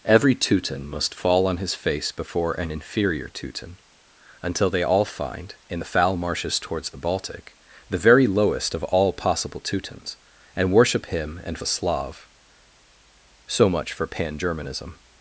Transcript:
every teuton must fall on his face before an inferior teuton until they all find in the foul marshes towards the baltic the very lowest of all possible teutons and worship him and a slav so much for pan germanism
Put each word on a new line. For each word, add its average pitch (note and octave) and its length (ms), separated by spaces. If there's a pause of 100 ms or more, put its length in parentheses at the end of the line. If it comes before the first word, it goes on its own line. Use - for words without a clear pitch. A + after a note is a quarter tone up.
every B2+ 300
teuton D2 540
must D2 260
fall F#2 320
on F#2 120
his F2+ 180
face D2 360
before - 420
an E2 180
inferior D#2 560
teuton - 520 (640)
until F2+ 280
they F2 140
all G2 220
find D2+ 500 (140)
in E2+ 120
the E2+ 60
foul F#2 320
marshes F2 440
towards D#2+ 300
the - 60
baltic - 600 (340)
the F#2 80
very A#2+ 280
lowest G2 480
of E2 100
all F#2 280
possible - 480
teutons - 560 (380)
and F#2 180
worship A#2 340
him D#2+ 380
and E2 160
a - 60
slav C#2 640 (1160)
so G#2+ 220
much E2 240
for D#2+ 140
pan D2+ 320
germanism D#2 600 (220)